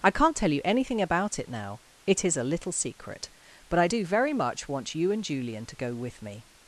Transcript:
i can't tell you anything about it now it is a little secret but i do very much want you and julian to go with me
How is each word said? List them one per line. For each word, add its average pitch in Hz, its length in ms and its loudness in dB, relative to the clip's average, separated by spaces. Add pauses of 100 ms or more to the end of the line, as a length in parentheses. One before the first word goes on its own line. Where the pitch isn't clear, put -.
i 196 80 8
can't 311 240 4
tell 185 160 2
you 143 140 2
anything 233 360 2
about 180 380 0
it - 100 -8
now 107 300 -8 (280)
it 190 180 4
is 175 120 2
a 127 60 0
little 139 280 -2
secret - 580 -6 (400)
but 165 100 4
i 175 80 6
do 202 200 2
very 233 280 2
much 160 360 -2
want 135 260 -6
you 175 180 2
and 214 100 -2
julian 120 440 -4
to - 100 -14
go 123 180 -4
with 120 280 -8
me 107 240 -14 (200)